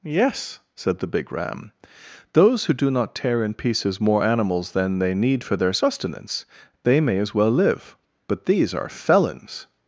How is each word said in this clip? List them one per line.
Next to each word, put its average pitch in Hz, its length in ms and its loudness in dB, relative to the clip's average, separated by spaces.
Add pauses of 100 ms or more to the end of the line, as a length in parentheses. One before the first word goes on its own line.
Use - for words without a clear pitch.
"Yes," 185 560 -2 (160)
said - 240 -2
the 95 80 -4
big 82 240 -4
ram, - 400 -8 (640)
"those 214 320 4
who 160 80 2
do 135 160 0
not 127 260 -2
tear 120 280 -2
in 107 100 -2
pieces 104 460 -2
more 107 240 2
animals 101 480 0
than 95 280 0
they 92 140 0
need 123 300 0
for - 120 -2
their 92 180 0
sustenance, - 720 -4 (380)
they 127 160 4
may 123 180 0
as 101 160 -2
well 107 180 4
live. 151 440 0 (320)
But - 180 -4
these 151 280 2
are - 160 -6
felons." - 800 0 (200)